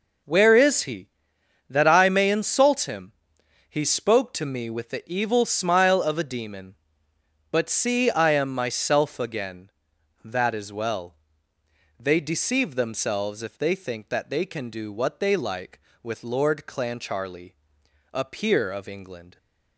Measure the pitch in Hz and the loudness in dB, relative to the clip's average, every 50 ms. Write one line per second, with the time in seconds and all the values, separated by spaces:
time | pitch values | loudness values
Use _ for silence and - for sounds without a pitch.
0 | _ _ _ _ _ 143 151 185 214 226 220 233 277 294 254 - - 143 117 92 | _ _ _ _ _ 0 4 6 6 8 8 8 6 6 4 0 -4 -6 -8 -10
1 | 92 _ _ _ _ _ _ _ _ _ _ _ _ _ 131 139 151 156 160 180 | -10 _ _ _ _ _ _ _ _ _ _ _ _ _ 2 4 6 8 8 8
2 | 185 190 185 196 196 196 208 214 202 - - - 262 294 277 - - - 117 98 | 6 6 4 2 2 2 0 -2 -4 -4 2 4 6 4 4 2 -4 -8 -8 -10
3 | 92 101 _ _ _ _ _ _ _ _ _ _ _ _ _ 151 151 - - - | -12 -16 _ _ _ _ _ _ _ _ _ _ _ _ _ -4 -2 -2 -4 -2
4 | _ 196 220 254 247 - - - 156 139 131 123 117 113 113 117 113 _ - 123 | _ 4 4 4 4 0 -6 -8 -6 -4 -4 -4 -4 -4 -6 -6 -6 _ -10 -10
5 | - - 170 190 220 196 240 240 240 - - - 185 175 175 185 190 185 185 190 | -8 -6 -4 -4 -2 0 2 0 2 0 -2 -2 0 2 4 4 6 4 4 4
6 | 151 156 151 160 165 131 127 120 113 107 101 98 95 95 101 _ _ _ _ _ | 2 0 0 -2 -4 -4 -6 -8 -8 -8 -10 -12 -14 -16 -20 _ _ _ _ _
7 | _ _ _ _ _ _ _ _ _ _ - 165 165 - - - - 240 247 247 | _ _ _ _ _ _ _ _ _ _ -2 -2 0 0 -4 -2 -2 0 0 2
8 | 247 247 - 160 165 160 151 143 139 135 131 127 123 123 - - - - 151 147 | 2 2 2 4 4 4 4 2 0 -2 -2 -4 -4 -4 -4 -6 0 2 2 2
9 | 151 143 - - 123 113 110 107 98 95 92 90 95 101 _ _ _ _ _ _ | 2 0 -2 -8 -6 -6 -4 -6 -6 -8 -10 -14 -20 _ _ _ _ _ _ _
10 | _ _ _ _ - 113 110 127 123 120 110 107 101 101 101 104 107 117 110 95 | _ _ _ _ -18 -6 -2 0 0 0 0 -4 -10 -8 -8 -4 -4 -4 -4 -4
11 | 87 90 _ _ _ _ _ _ _ _ _ _ _ _ _ _ _ _ _ _ | -8 -12 _ _ _ _ _ _ _ _ _ _ _ _ _ _ _ _ _ _
12 | 120 139 156 170 147 139 165 - - - 254 269 262 175 127 127 120 113 110 - | 0 2 2 2 2 -2 -4 -4 -4 -2 0 -2 -2 -2 -2 -4 -4 -4 -4 -6
13 | - 120 104 101 101 104 104 110 113 107 _ _ 143 165 190 185 - - 117 110 | -4 -2 -2 -2 -4 -4 -6 -8 -12 -12 _ _ -2 -2 -2 -2 -4 -8 -8 -8
14 | 107 _ 123 110 - - 135 151 190 185 - 156 127 117 110 113 107 107 101 104 | -8 _ -6 -6 -4 -4 -4 -4 -4 -4 -6 -10 -10 -8 -8 -8 -8 -8 -4 -2
15 | 123 143 - _ 196 196 202 180 127 104 95 92 95 - - _ _ _ _ _ | -4 -4 -2 _ -2 0 0 0 -2 -4 -6 -8 -10 -14 -20 _ _ _ _ _
16 | - 117 110 - - 117 120 131 143 151 156 147 - - - - 127 120 120 117 | -10 -10 -10 -8 -6 -6 -2 0 0 0 0 -2 -6 -10 -6 -6 -4 -4 -6 -8
17 | - - 107 98 95 95 90 87 87 90 _ _ _ _ _ _ _ _ _ _ | -8 -6 -6 -6 -6 -8 -10 -14 -16 -18 _ _ _ _ _ _ _ _ _ _
18 | _ _ - 131 135 _ - - - 220 202 143 110 92 92 101 98 107 98 98 | _ _ -6 -6 -6 _ -8 -6 0 2 2 2 2 0 -6 -8 -10 -10 -14 -14
19 | 95 90 90 87 87 90 - _ _ _ _ _ _ _ _ | -14 -16 -16 -18 -18 -20 -20 _ _ _ _ _ _ _ _